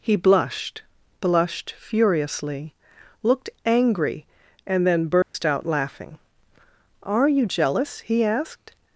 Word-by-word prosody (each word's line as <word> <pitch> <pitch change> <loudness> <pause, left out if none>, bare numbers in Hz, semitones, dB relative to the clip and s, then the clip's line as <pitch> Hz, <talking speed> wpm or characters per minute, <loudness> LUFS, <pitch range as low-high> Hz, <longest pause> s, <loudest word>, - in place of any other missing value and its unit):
He 215 -3 +3
blushed 190 0 +2 0.4
blushed 175 -2 0
furiously, 150 -8 -1 0.5
looked 255 +4 +1 0.2
angry, 230 -10 +1 0.4
and 185 -1 +1
then 165 -2 +2
burst 180 0 +1
out 150 0 0
laughing.'' 145 -4 -4 0.9
Are 225 +8 +2
you 280 -4 +3
jealous?" 180 - -1
he 230 0 +2
asked. 225 +9 -3
185 Hz, 105 wpm, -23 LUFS, 160-230 Hz, 0.9 s, He